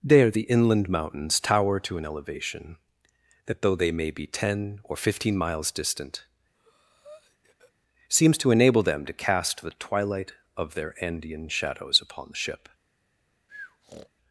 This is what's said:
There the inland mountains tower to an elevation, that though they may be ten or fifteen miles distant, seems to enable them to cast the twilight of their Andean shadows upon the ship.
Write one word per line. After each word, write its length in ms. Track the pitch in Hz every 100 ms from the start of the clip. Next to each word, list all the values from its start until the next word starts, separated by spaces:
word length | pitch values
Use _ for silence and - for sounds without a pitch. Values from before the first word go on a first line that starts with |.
There 280 | 139 147 117
the 100 | 110
inland 480 | - 120 117 107 95
mountains 500 | 87 78 71 78 -
tower 400 | - 104 101 98
to 160 | - 87
an 60 |
elevation, 720 | 78 76 71 73 - - 73 82 _ _ _ _ _ _
that 160 | - -
though 140 | 101
they 160 | 90 85
may 180 | 82 78
be 160 | 76
ten 540 | 76 - 104 104 101 101
or 140 | - -
fifteen 400 | - - 110 98
miles 340 | 85 80 78
distant, 520 | - 73 - 69 - _ _ _ _ _ _ _ _ 587 622 _ _ _ _ _ _ _ _ _
seems 300 | - 160 156
to 100 | 131
enable 320 | 113 127 117
them 240 | 90 73
to 80 | 71
cast 480 | - - 92 87 -
the 140 | 82
twilight 580 | - - 101 101 98 95 - _
of 180 | - 80
their 220 | - 78 -
Andean 440 | 87 82 78 78 80
shadows 520 | - 76 67 - -
upon 300 | - - 67
the 60 |
ship. 340 | - - - - _ _ _ _ _ _ _ _ 1077 1077 _ _ - - _ _